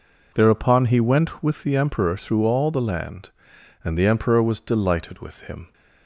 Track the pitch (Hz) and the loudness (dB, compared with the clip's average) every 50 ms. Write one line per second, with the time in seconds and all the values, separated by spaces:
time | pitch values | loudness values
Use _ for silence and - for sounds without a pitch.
0 | _ _ _ _ _ _ _ - 110 110 107 - - 127 123 127 131 113 123 120 | _ _ _ _ _ _ _ 4 4 4 4 2 2 2 2 2 4 2 2 2
1 | 113 117 131 147 165 - - - - 151 151 - - 143 139 135 143 147 - - | 2 2 2 2 0 -2 -4 -4 -4 -4 -4 -2 -4 -2 -2 0 -2 -2 -2 -2
2 | 98 85 87 98 - - 110 107 107 110 120 131 147 156 160 139 123 110 90 82 | 0 0 -2 -4 -4 -2 0 0 2 0 0 0 -2 -2 -2 -2 -2 -2 -4 -6
3 | 80 80 85 90 - - _ _ _ _ - - - - _ _ - 85 82 85 | -6 -10 -12 -16 -18 -20 _ _ _ _ -20 -20 -20 -20 _ _ -6 -4 0 2
4 | 92 104 113 110 - 127 117 117 113 113 110 - _ - 120 110 101 92 87 82 | 2 2 2 0 0 2 2 2 2 0 -2 -4 _ -2 -2 0 2 0 0 -2
5 | - - - - - 82 - - - - 80 80 82 _ _ _ _ _ _ _ | -4 -10 -18 -16 -16 -16 -16 -16 -16 -14 -14 -14 -16 _ _ _ _ _ _ _
6 | _ | _